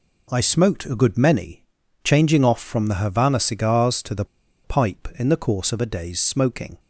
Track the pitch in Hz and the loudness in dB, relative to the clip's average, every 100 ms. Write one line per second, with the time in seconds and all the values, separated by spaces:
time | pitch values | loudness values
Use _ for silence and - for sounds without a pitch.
0 | _ _ _ 123 - 160 196 - - 113 | _ _ _ -2 0 2 2 2 -6 0
1 | 123 117 143 127 87 - _ _ _ _ | 2 4 2 2 -2 -18 _ _ _ _
2 | - 147 156 151 127 117 - 120 107 95 | 2 4 4 4 4 2 -2 -2 -2 -2
3 | 104 95 135 131 - 101 110 117 123 - | -2 0 0 0 -2 -2 0 2 0 -2
4 | - 98 101 _ _ _ _ 143 113 87 | -6 -8 -8 _ _ _ _ 0 0 -4
5 | - - 123 160 - 101 - 107 120 98 | -14 -4 0 0 0 -2 -2 -4 -4 -6
6 | 85 90 - - 131 - 76 80 | -8 -6 -4 0 0 -2 -14 -14